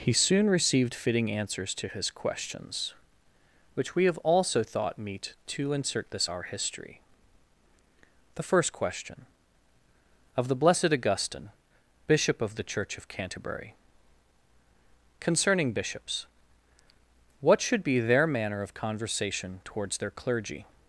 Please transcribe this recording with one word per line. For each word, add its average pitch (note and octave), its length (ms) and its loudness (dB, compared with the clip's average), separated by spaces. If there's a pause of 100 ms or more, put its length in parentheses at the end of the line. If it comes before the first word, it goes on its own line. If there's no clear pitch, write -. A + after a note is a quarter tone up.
He A#2+ 120 2
soon G3+ 360 4
received C3+ 460 4
fitting A#2 340 0
answers G#2 460 -4
to - 120 -6
his G2 240 -6
questions, - 840 -6 (800)
which - 220 -4
we F3+ 100 6
have E3+ 140 2
also E3 440 4
thought G#2 340 -2
meet G2+ 360 -8 (140)
to C#3+ 260 -2
insert C3 360 -2
this - 200 -4
our F2 160 -6
history: - 580 -10 (1300)
The D#3 80 -6
First F3 300 2
Question - 520 -6 (1120)
of B2+ 120 0
the C3+ 60 2
blessed D#3+ 380 4
Augustine, G#2 560 -2 (560)
Bishop - 380 4
of G#2+ 140 -4
the G#2 60 -6
Church - 360 -6
of - 100 -20
Canterbury., - 640 -8 (1500)
Concerning E3+ 540 2
bishops, - 540 -6 (1120)
what E3 220 6
should A#3+ 200 0
be C3 200 2
their B2 260 6
manner G#2+ 340 0
of G2 120 -6
conversation G#2 880 -4
towards - 360 -6
their G#2+ 120 -4
clergy? A2+ 560 -4 (220)